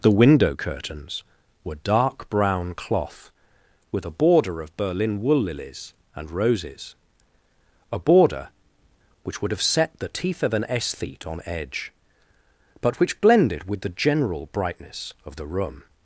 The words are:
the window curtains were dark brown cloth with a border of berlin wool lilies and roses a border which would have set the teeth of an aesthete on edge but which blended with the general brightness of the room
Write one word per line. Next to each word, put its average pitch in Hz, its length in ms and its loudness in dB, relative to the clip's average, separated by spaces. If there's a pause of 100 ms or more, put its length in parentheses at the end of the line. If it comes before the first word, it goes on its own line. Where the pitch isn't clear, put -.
the 110 80 6
window 107 460 8
curtains 71 680 -10 (400)
were 78 120 -8
dark 113 520 0
brown 95 460 0
cloth - 560 -4 (640)
with 98 120 -4
a 90 60 -8
border 139 500 2
of 78 160 -12
berlin 101 460 -2
wool 143 180 2
lilies 71 540 -8 (220)
and 78 160 -12
roses 90 640 -2 (960)
a 98 80 -4
border 92 500 4 (720)
which - 220 -8
would 98 80 -2
have 95 100 -4
set - 380 0
the - 100 -6
teeth - 320 -6
of 113 140 0
an 107 120 -2
aesthete - 600 -6
on 82 180 -8
edge 82 480 -8 (880)
but 123 180 0
which - 220 0
blended 135 440 4
with 95 160 -6
the 98 80 -6
general 95 600 -2
brightness - 640 -6 (100)
of 71 120 -14
the 76 100 -10
room 78 380 -6 (220)